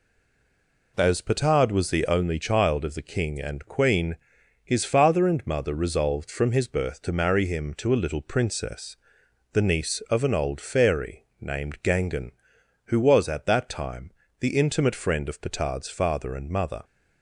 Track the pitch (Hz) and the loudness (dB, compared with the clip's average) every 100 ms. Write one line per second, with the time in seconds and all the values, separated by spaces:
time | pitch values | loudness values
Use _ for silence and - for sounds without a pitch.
0 | _ _ _ _ _ _ _ _ _ - | _ _ _ _ _ _ _ _ _ 2
1 | 90 90 - 113 147 151 123 98 87 85 | 2 2 -2 0 4 4 4 2 2 0
2 | - 87 87 82 - 110 95 73 76 78 | 2 2 2 -2 0 2 2 2 -2 -8
3 | - - 78 73 71 71 - - 135 95 | -8 -4 -4 -4 -8 -8 -8 0 2 2
4 | 82 82 _ _ _ _ _ 120 - 139 | 0 -6 _ _ _ _ _ -2 2 4
5 | 156 170 180 160 - 76 71 76 85 82 | 6 4 2 0 -2 -4 -2 -2 -2 0
6 | 73 73 - - 120 127 120 73 65 - | 0 -2 -6 -2 0 0 -2 -4 -4 -6
7 | - 87 85 95 92 82 76 73 113 127 | -4 0 2 2 0 -2 -6 -4 -2 0
8 | 82 76 - 127 117 - - - - - | 0 -4 -4 -2 -2 -4 -8 -10 -16 -20
9 | _ _ _ _ _ 107 104 82 - - | _ _ _ _ _ 2 2 2 0 -8
10 | - 117 139 85 71 71 - 131 117 78 | -2 0 0 0 -2 -4 -4 2 4 2
11 | 64 - _ _ 78 71 71 73 92 90 | -4 -12 _ _ -8 -6 -6 -4 0 0
12 | 90 73 60 _ _ _ _ _ - 113 | 0 -4 -8 _ _ _ _ _ -2 2
13 | 131 131 85 76 - 113 - - 67 64 | 6 4 2 -4 0 0 -2 -8 -8 -8
14 | 64 _ _ _ 127 139 147 - 135 - | -14 _ _ _ -2 2 0 2 0 0
15 | - 78 71 - - - 76 65 - - | -2 -2 -2 -6 -8 -4 -4 -4 -10 -2
16 | 90 73 65 67 69 95 87 57 - _ | -2 -2 -6 -8 -4 -4 -4 -8 -14 _
17 | _ _ | _ _